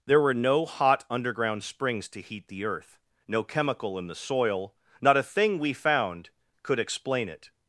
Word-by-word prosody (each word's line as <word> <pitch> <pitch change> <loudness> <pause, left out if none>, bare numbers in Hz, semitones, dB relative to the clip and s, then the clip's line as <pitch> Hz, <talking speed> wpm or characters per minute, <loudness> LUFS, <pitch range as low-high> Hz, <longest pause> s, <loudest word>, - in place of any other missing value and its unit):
There 145 - +7
were 140 -2 +4
no 130 +6 +3
hot 135 -3 +3
underground 115 -4 -2
springs 115 -2 -3
to - - -13
heat 105 -4 -12
the 100 +2 -8
earth, - - -6 0.3
no 110 0 0
chemical 135 -10 -2
in 90 - -8
the 85 - -11
soil, 100 -7 -1 0.3
not 140 +1 +7
a 135 - +3
thing 205 -3 +2
we 150 -2 0
found 130 - 0 0.3
could - - 0
explain - - -2
it. - - -15
125 Hz, 180 wpm, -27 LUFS, 105-140 Hz, 0.3 s, There